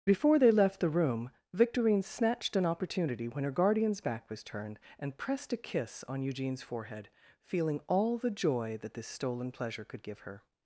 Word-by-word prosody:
Before 295 +11 +6
they 250 -4 +9
left 200 -3 +5
the 175 - +2
room, 130 -8 +1 0.2
Victorine 225 0 +4
snatched 225 +3 -1
an 190 -2 +4
opportunity 165 - -2
when 140 +4 -5
her 140 - -1
guardian's 210 +6 +3
back 115 -1 -5
was 110 0 -9
turned, 105 -1 -9 0.2
and 140 -1 -7
pressed 275 0 -4
a - - 0
kiss 125 - -5
on 135 +1 -5
Eugene's 135 -1 -4
forehead, 110 -3 -9 0.3
feeling 160 -5 -2
all 220 +6 +2
the 245 +1 -1
joy 125 - -1
that 110 0 -11
this 115 -1 -9
stolen 125 -1 -4
pleasure 115 -4 -6
could - - -13
give 105 -1 -11
her. 100 0 -14
145 Hz, 185 wpm, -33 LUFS, -, 0.3 s, they